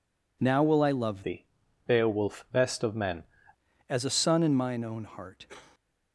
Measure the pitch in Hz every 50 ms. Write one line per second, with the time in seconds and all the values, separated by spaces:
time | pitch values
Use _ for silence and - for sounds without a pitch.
0 | _ _ _ _ _ _ _ _ 117 127 131 139 151 156 156 151 147 143 139 127
1 | 117 110 101 98 98 92 87 - _ _ _ _ _ _ _ _ _ - 123 117
2 | 113 113 104 104 104 98 - - - _ - 127 127 123 - - - 113 104 113
3 | 101 92 85 85 - _ _ _ _ - _ _ _ _ _ _ _ _ 139 123
4 | 120 135 - - - 175 165 165 170 156 139 131 127 127 123 117 117 113 113 113
5 | 107 - - - - 101 87 _ - _ - - - - _ _ _ _ _ _
6 | _ _